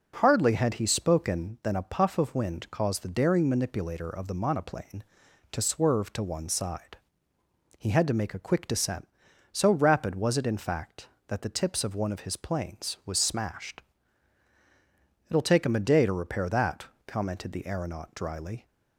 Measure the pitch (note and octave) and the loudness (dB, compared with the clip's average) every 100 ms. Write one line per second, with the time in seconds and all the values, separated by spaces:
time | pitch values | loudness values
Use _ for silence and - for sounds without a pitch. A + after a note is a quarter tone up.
0 | _ - B3 C#4+ B2+ A2 B2 A2 A2 - | _ 2 4 6 4 4 0 0 0 0
1 | - E3+ - F2 F2 A2+ A2 F#2+ F2+ - | 4 4 2 -2 -4 -6 -2 -2 -4 0
2 | F#3 - C#3+ C3 G2+ E2+ - - G#2 F#2+ | 0 2 -2 -2 -2 -6 -10 -2 -2 -2
3 | F#2 F#2 D3+ F3+ D3 B2+ B2+ G#2 E2+ E2 | -4 0 2 4 2 2 0 -4 -6 -6
4 | E2+ - G2 F2+ A#2+ C3 - - - G2+ | -6 -6 -6 -4 -2 -4 -6 -12 -12 -14
5 | - _ _ _ _ - - - D#3 A#2 | -14 _ _ _ _ -4 -4 2 2 2
6 | G2+ - G2 D#2+ D#2+ - F#2 F2 - - | 0 -4 -4 -4 -4 -4 -4 -6 -12 -20
7 | _ _ _ _ _ _ _ _ A2 A#2+ | _ _ _ _ _ _ _ _ 2 2
8 | E3 A2+ G#2 F#2+ - - - - - F2+ | 4 2 0 -6 -2 -2 0 -2 -2 -4
9 | - _ _ _ _ - G3+ E3+ D3 D3+ | -10 _ _ _ _ 2 4 6 6 6
10 | G2 F2+ A2+ B2+ B2+ G#2+ - E2+ - - | 2 0 0 0 0 -2 -2 -6 -6 -18
11 | - _ - G2+ G#2+ - F3+ - G#2+ G2+ | -20 _ -8 -6 -6 -2 -2 -2 -4 -2
12 | G#2+ G2+ - - - D#3+ G#2 G2+ - - | -2 -4 -6 -10 -4 -4 -4 -8 -10 -10
13 | - F#2+ - A2+ G#2+ - - - _ _ | -4 -2 0 -2 -6 -8 -14 -16 _ _
14 | _ _ _ _ _ _ _ _ _ _ | _ _ _ _ _ _ _ _ _ _
15 | _ _ _ D#3+ - F3 C3 A2+ G2+ D#3 | _ _ _ 0 4 4 6 2 6 6
16 | A2 F#2 F2 - F2+ A#2 G2+ - - _ | 6 2 -2 -2 0 2 0 -4 -18 _
17 | - A2 G2 F2 F#2+ F#2 - F#2+ F2 D#2+ | -8 -4 -4 -6 -8 -8 -6 -6 -6 -8
18 | - - E2 D#2+ E2 A2+ _ _ _ | -12 -8 -6 -6 -8 -12 _ _ _